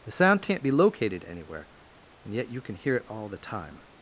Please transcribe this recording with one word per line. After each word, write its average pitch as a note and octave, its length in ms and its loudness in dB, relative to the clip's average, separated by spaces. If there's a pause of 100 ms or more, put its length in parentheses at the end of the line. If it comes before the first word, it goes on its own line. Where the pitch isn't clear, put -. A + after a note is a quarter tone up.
The A2+ 80 -12
sound G3 320 6
can't F3+ 220 -2
be C3+ 80 2
located A#2+ 540 4
anywhere, D#2+ 420 -12 (560)
and G2+ 100 -10
yet A#2+ 160 -4
you B2 120 -8
can G2+ 140 -10
hear C3 200 0
it A#2 120 -2
all G#2+ 200 -10
the F#2+ 100 -10
time. D#2+ 440 -10 (200)